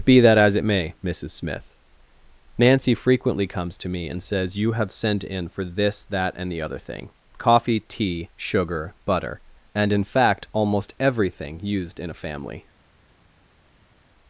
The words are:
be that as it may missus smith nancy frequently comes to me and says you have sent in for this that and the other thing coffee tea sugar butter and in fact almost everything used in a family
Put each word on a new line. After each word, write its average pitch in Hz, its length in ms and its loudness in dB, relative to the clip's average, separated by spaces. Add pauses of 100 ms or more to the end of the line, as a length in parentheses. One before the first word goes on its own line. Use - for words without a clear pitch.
be 127 160 8
that 110 200 8
as 104 160 6
it 90 80 0
may 92 400 0
missus 85 280 -6
smith - 440 -8 (800)
nancy 127 380 4
frequently 113 500 0
comes 87 320 -6
to - 120 -8
me 87 200 -6
and 82 100 -6
says 92 380 -4
you 107 140 0
have 110 200 -2
sent 104 320 -2
in 92 240 -6
for 95 160 -8
this 101 420 -2
that 92 300 -2
and 90 160 -6
the 82 80 -6
other 73 200 -6
thing - 320 -12 (260)
coffee 117 440 2
tea 87 540 -6
sugar 85 600 -4 (100)
butter - 360 -4 (340)
and 104 180 2
in 104 100 2
fact 113 500 2
almost 104 460 0
everything 92 600 -2
used 101 380 -6
in 87 100 -8
a 78 60 -10
family 71 500 -10 (1700)